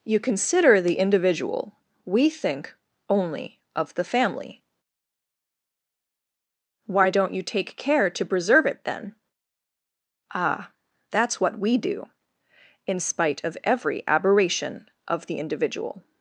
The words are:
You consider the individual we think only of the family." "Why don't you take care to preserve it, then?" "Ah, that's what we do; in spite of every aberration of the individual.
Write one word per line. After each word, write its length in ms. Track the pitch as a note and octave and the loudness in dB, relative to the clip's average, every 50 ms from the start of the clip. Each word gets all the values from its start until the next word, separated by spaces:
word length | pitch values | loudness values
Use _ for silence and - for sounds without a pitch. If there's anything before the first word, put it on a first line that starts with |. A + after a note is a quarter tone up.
| _ | _
You 160 | - A3 G#3 | 0 0 0
consider 640 | - - G3+ G3 - - - F#4 F4 C#4+ G#3+ F#3+ | 2 0 0 0 0 0 2 6 6 8 6 6
the 160 | F3 F3+ E3+ | 4 2 0
individual 760 | - F#3+ G3 G3+ F#3+ E3+ F#3 F3 D3 C3+ - - - - G#3 _ _ _ _ _ _ _ | 2 2 4 4 4 4 2 0 0 -2 -4 -4 -4 -6 -8 _ _ _ _ _ _ _
we 240 | F#3 F3+ A#3 C#4+ D#4 | -2 0 2 2 2
think 440 | D#4 - - F3 C#3 C#3 - - - _ _ _ _ _ _ - | 0 -2 -4 -4 -4 -4 -10 -16 -20 _ _ _ _ _ _ 0
only 500 | G3 G3+ F#3 E3+ D3 - - - _ _ _ _ _ | 0 0 0 -2 -4 -8 -10 -12 _ _ _ _ _
of 180 | - D#3+ - - | -4 -4 -4 -4
the 100 | - F#3 | -6 -4
family." 580 | - - B3 B3+ F#3+ D3 - - - - _ _ _ _ _ _ _ _ _ _ _ _ _ _ _ _ _ _ _ _ _ _ _ _ _ _ _ _ _ _ _ _ _ _ _ _ _ _ _ _ _ _ _ _ _ _ | 0 0 0 0 0 -2 -6 -10 -12 -16 _ _ _ _ _ _ _ _ _ _ _ _ _ _ _ _ _ _ _ _ _ _ _ _ _ _ _ _ _ _ _ _ _ _ _ _ _ _ _ _ _ _ _ _ _ _
"Why 220 | - F3+ G3 F#3+ F#3+ | -2 2 2 2 4
don't 240 | F#3 G3 F#3+ F#3 F#3 | 4 2 0 0 -4
you 100 | F#3 F#3+ | -8 -8
take 340 | - - G3+ F3+ - - | -4 -4 -4 -4 -6 -10
care 320 | - - C4+ D4+ D4 G#3 F3+ | -8 -2 0 2 2 2 0
to 160 | F3 - F#3+ | -2 -4 -4
preserve 400 | - F#3+ F#3 E3+ F#3 A#3+ D#4+ D4 | -2 -2 -2 2 4 4 4 4
it, 180 | F3+ - _ _ | 2 -4 _ _
then?" 320 | - D3 - - G3+ - _ _ _ _ _ _ _ _ _ _ _ _ _ _ _ _ _ _ _ _ _ _ _ - | -8 -8 -8 -10 -16 -18 _ _ _ _ _ _ _ _ _ _ _ _ _ _ _ _ _ _ _ _ _ _ _ -6
"Ah, 380 | F#3 F3 D#3 - - - - _ _ _ _ _ _ _ _ | -2 -2 -2 -2 -4 -8 -18 _ _ _ _ _ _ _ _
that's 280 | - G#3 A#3 A#3+ - - | 0 0 0 0 0 0
what 200 | F#3+ - - G#3 | 0 0 0 -2
we 180 | F#3+ A3 A#3+ | 0 0 0
do; 300 | A3 E3+ - - - - - _ _ _ _ _ _ _ _ _ _ - _ _ _ _ | 2 0 -2 -4 -6 -10 -16 _ _ _ _ _ _ _ _ _ _ -20 _ _ _ _
in 140 | - F#3+ F3+ | -4 -4 -4
spite 440 | D#3+ - - - E3+ D#3 C#3 - - | -4 -6 -2 0 0 0 0 -2 -6
of 140 | E3 - - - | -8 -8 -4 0
every 380 | G3 A#3+ A#3+ - D3+ C3 - - | 0 0 0 0 -4 -4 -4 0
aberration 840 | - D3+ D#3+ F3+ F#3+ G3+ G#3 G3 F3 - - D3 C3 - - - _ _ _ _ | 2 2 2 4 4 4 4 4 2 0 -4 -4 -6 -8 -10 -16 _ _ _ _
of 180 | - E3+ D#3+ - | -4 -4 -4 -4
the 140 | - E3 | -8 -6
individual. 680 | - D3+ D#3 D#3+ - D#3+ C#3 - - - - - F#3 _ _ _ _ | -6 -4 -6 -2 -2 -2 -2 -2 -6 -8 -8 -10 -12 _ _ _ _